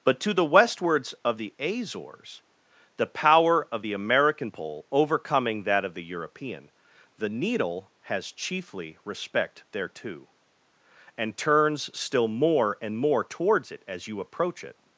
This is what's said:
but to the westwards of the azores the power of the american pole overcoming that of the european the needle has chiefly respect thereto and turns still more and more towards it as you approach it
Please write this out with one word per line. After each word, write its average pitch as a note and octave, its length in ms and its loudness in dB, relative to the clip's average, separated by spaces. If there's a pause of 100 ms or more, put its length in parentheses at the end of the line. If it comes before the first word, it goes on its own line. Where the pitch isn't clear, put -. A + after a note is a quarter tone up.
but - 180 2
to G#3 120 0
the F3+ 120 4
westwards E3+ 680 4 (100)
of A#2 140 2
the G#2+ 220 -8
azores E3 800 -8 (560)
the A#2 100 0
power D#3+ 640 6
of A2 120 -4
the G#2 120 -4
american B2 580 2
pole D#2 420 -10
overcoming C#3 760 0
that G2+ 200 2
of F2+ 100 -6
the F2 100 -10
european E2+ 680 -12 (460)
the G#2+ 100 -4
needle A2 680 -4 (100)
has G2 300 -6
chiefly G2 720 -10
respect - 680 -4
thereto F2 580 -10 (880)
and A2 180 -6
turns D3+ 640 0
still A#2+ 300 0
more A#2+ 540 2
and A2 160 -6
more C3 260 2
towards F3 480 -2
it D2 160 -16
as F#2 180 -10
you G#2+ 140 -8
approach - 440 -6
it C2+ 140 -16 (200)